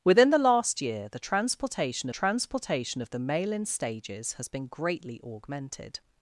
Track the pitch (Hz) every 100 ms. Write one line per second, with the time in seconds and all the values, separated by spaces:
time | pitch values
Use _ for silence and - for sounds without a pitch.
0 | 180 185 262 302 262 240 - - 131 110
1 | 104 127 - 202 247 - 262 - 139 -
2 | 127 - 190 240 - 262 - 147 120 131
3 | 117 123 127 156 196 214 214 - 123 110
4 | - 101 113 - 123 135 127 - 170 175
5 | 123 117 120 107 - 143 135 - 107 -
6 | _ _